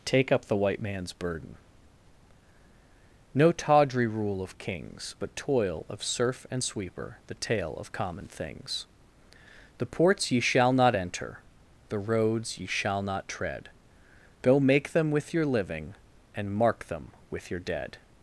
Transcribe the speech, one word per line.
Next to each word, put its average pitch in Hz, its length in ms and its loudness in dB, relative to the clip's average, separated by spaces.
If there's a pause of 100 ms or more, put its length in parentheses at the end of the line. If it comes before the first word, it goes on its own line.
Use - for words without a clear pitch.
Take 131 260 4
up 127 160 2
the 107 100 2
White 98 240 0
Man's 98 320 -6
burden 85 440 -8 (1800)
No 156 160 6
tawdry 139 560 4
rule 104 340 -2
of - 160 -10
kings, 69 640 -10
But - 160 -6
toil 104 540 0
of - 160 -10
serf - 460 -2
and 127 120 -4
sweeper - 580 -8 (100)
The - 60 -10
tale 92 460 -2
of - 120 -12
common 87 360 -6
things. - 560 -10 (960)
The 123 80 -2
ports - 440 2
ye 123 100 4
shall 123 320 4
not 127 220 6
enter, 87 460 -6 (480)
The 107 100 -4
roads 110 600 0
ye 92 80 -8
shall 101 340 -2
not 98 260 -4
tread, 73 440 -8 (720)
Go 131 160 6
make 139 360 4
them 160 180 2
with 147 200 0
your 165 140 0
living, 87 480 -2 (420)
And 101 160 -6
mark 107 360 2
them 78 240 -10 (180)
with - 220 -8
your 90 80 -4
dead. 80 380 -6 (240)